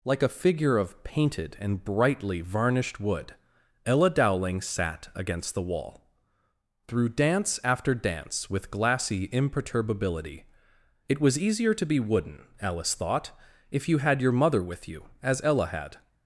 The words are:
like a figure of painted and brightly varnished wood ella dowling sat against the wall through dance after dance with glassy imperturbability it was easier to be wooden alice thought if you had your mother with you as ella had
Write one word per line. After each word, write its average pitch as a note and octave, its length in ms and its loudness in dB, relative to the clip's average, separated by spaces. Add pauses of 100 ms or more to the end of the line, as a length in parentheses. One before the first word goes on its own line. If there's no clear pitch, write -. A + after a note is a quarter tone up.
like C#3 200 0
a C3 60 2
figure D3+ 480 2
of G2 260 -2
painted C#3+ 540 -2
and G2+ 260 -2
brightly G2+ 560 0
varnished A2+ 600 0
wood F#2+ 340 -2 (500)
ella D3 240 4
dowling F#2+ 520 2
sat - 540 -4
against F2+ 400 -6
the G2 80 -2
wall E2+ 420 -6 (840)
through A#2 240 0
dance E3+ 520 2
after B2+ 300 2
dance F#2 560 -4
with F#2+ 220 -4
glassy G#2+ 600 0
imperturbability G#2+ 1160 -2 (600)
it C#3 120 0
was C#3 180 4
easier A3 340 2
to F#3+ 140 0
be D3 120 2
wooden G#2+ 480 -2 (140)
alice F2 340 -2
thought G2+ 380 -4 (400)
if C#3+ 160 -2
you D#3 100 4
had C#3 220 2
your B2+ 100 4
mother B2+ 320 4
with F2 240 -10
you D#2 220 -12 (140)
as C3 180 0
ella C#3+ 240 2
had D#2 320 -8 (300)